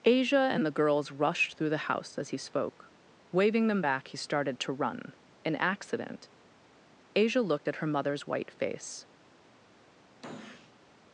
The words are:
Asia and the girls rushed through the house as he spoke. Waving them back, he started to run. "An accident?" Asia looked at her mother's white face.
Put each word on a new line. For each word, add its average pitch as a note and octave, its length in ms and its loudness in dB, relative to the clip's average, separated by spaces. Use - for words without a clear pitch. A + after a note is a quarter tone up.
Asia C4 480 4
and E3 140 2
the D3+ 120 -2
girls D3 340 2
rushed D3 460 0
through D#3 120 0
the D3+ 160 -2
house - 320 -4
as - 120 -6
he C3+ 80 -4
spoke. - 540 -6
Waving G#3+ 360 4
them G3+ 160 2
back, C3+ 280 0
he - 80 -12
started C#3+ 440 -2
to - 100 -4
run. C3+ 460 -4
"An D#3+ 120 0
accident?" - 720 -4
Asia A3+ 240 4
looked D3+ 280 0
at D3 100 -2
her D#3+ 100 -2
mother's C#3+ 400 -2
white - 240 -4
face. - 560 -6